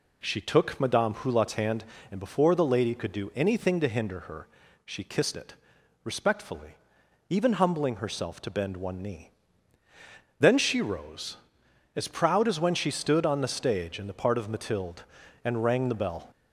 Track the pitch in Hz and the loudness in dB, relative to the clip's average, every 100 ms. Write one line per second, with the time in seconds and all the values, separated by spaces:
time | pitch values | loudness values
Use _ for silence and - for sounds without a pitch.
0 | _ _ - 107 - 151 175 - 131 117 | _ _ -6 -4 4 4 4 -2 2 4
1 | 113 107 131 117 107 - 107 113 - - | 2 -2 0 2 2 0 -2 -2 -6 -20
2 | - 98 98 - 156 175 156 127 120 120 | -14 -12 -6 4 4 6 4 4 2 0
3 | 107 101 101 120 180 233 185 180 143 117 | -4 -6 -6 0 0 2 0 0 0 -2
4 | 110 90 - 78 - _ - _ - - | -4 -8 -12 -14 -14 _ -20 _ -14 -12
5 | 98 - 143 - - - _ _ _ _ | -4 -2 -2 -4 -14 -20 _ _ _ _
6 | 117 - 196 208 - 80 76 - _ _ | -10 0 0 0 -6 -12 -12 -20 _ _
7 | _ _ _ 190 247 185 180 160 139 107 | _ _ _ 2 2 2 2 2 -2 -2
8 | 107 - 87 - - 104 98 92 92 92 | -6 -4 -6 -6 -6 -4 -4 -4 -8 -6
9 | 101 85 - _ _ _ _ _ _ - | -8 -10 -16 _ _ _ _ _ _ -20
10 | - - _ _ 156 269 - 254 143 85 | -20 -20 _ _ 6 6 2 0 -2 -4
11 | 76 80 - - _ _ _ _ _ - | -8 -14 -14 -14 _ _ _ _ _ -8
12 | - - 165 185 233 160 175 175 147 - | -8 0 2 4 2 2 0 0 -2 -2
13 | - 156 165 143 131 - 135 98 85 - | 2 2 4 0 -2 0 0 0 -2 -8
14 | 98 - 123 120 107 107 - 104 90 87 | -10 -2 2 2 -2 -6 -4 -4 -4 -12
15 | - - - _ 120 120 117 123 131 107 | -20 -20 -20 _ -4 0 2 2 0 0
16 | 98 82 - _ _ | -2 -4 -14 _ _